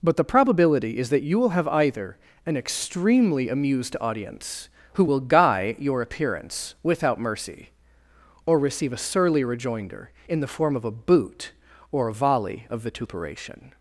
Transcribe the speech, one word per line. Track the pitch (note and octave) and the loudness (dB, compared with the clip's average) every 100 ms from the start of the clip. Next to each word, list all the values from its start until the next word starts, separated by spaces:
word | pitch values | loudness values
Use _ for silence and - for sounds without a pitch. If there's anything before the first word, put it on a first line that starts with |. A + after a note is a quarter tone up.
But | E3+ E3 | 2 2
the | |
probability | D#3 C4 C4+ F3+ E3+ C#3 A2+ A2+ | 4 4 4 6 6 4 0 -4
is | A#2+ | 0
that | C#3 | 0
you | D3 G3+ | 2 2
will | B3 | 2
have | F3+ D3+ | 0 0
either | D#3 D3+ A2 F#2+ - _ _ | 2 2 0 -10 -14 _ _
an | - C#3+ | -6 -4
extremely | - - - F3+ G3 B3+ A3 C#3+ B2+ | -4 -8 -6 -2 4 4 4 2 -2
amused | C3 C#3+ C3 A#2+ - | -2 0 0 -2 -6
audience, | A2+ A2 G2 - - - - _ _ | -6 -6 -10 -12 -12 -14 -16 _ _
who | - | 0
will | F3 C#3 | 2 2
"guy" | B2+ D#3+ E3+ G2 G2 A2 | 4 6 6 2 -2 -2
your | C#3 B2+ | -2 -2
appearance | A2+ - C#3+ F2 - - - - | -4 -2 -2 -2 -6 -12 -12 -6
without | E3 E3 D3 A#2 | -2 0 0 0
mercy, | A2+ G#2+ - - - _ _ _ _ _ _ _ - | -4 -6 -8 -14 -20 _ _ _ _ _ _ _ 0
or | D#3+ | 2
receive | C#3 - C#3+ | 2 -2 -6
a | B2 | -4
surly | - F#3+ F3+ D3+ | -2 0 2 2
rejoinder | B2 A#2+ B2 A2+ F#2+ G2 - _ - | 0 -2 -4 -6 -8 -12 -18 _ -6
in | E3 | -4
the | C#3 | -4
form | - D#3 C3+ | -2 -2 0
of | |
a | A2+ | -4
boot | A2+ - F3 G2+ - - _ _ - - | -6 4 4 4 -10 -16 _ _ -20 -6
or | C#3+ A2+ | -4 -2
a | |
volley | G#2+ C#3 C3 G2 G#2 A2+ | 0 2 2 -2 -10 -10
of | A#2+ | -8
vituperation. | A2+ - A#2 F#2 D#2 - - - C3 _ | -8 -8 -10 -8 -10 -10 -16 -18 -20 _